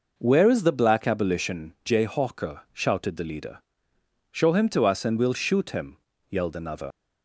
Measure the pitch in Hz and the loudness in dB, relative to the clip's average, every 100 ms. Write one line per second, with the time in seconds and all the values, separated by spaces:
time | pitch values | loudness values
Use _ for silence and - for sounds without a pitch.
0 | _ _ 120 143 208 247 165 135 113 110 | _ _ 4 6 6 4 2 2 4 4
1 | 127 107 98 87 - 87 80 _ - 113 | 2 0 0 0 -4 -8 -10 _ -2 0
2 | 110 - 131 - 87 73 _ - - 98 | 0 -2 -6 -6 -10 -10 _ -6 -2 -2
3 | 101 85 80 78 - - _ _ _ _ | -4 -6 -8 -8 -12 -16 _ _ _ _
4 | _ _ _ - 165 180 220 - 107 98 | _ _ _ 0 2 2 0 2 2 2
5 | 117 110 127 123 - 98 - 92 69 71 | -2 0 0 0 0 -2 -2 -8 -8 -16
6 | _ _ _ 95 87 78 82 78 69 - | _ _ _ -4 -4 -6 -10 -8 -10 -14
7 | _ _ | _ _